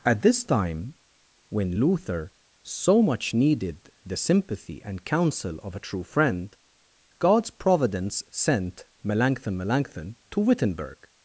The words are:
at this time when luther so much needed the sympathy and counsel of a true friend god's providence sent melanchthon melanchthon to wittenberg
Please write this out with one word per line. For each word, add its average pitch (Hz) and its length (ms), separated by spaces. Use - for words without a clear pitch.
at 113 200
this 233 200
time 95 520
when 95 300
luther 113 540
so - 380
much 135 340
needed 113 560
the 95 100
sympathy 160 680
and 98 220
counsel 147 560
of 95 120
a 98 60
true 92 220
friend 101 520
god's 214 300
providence 101 840
sent 95 540
melanchthon 110 540
melanchthon 101 600
to - 80
wittenberg 95 680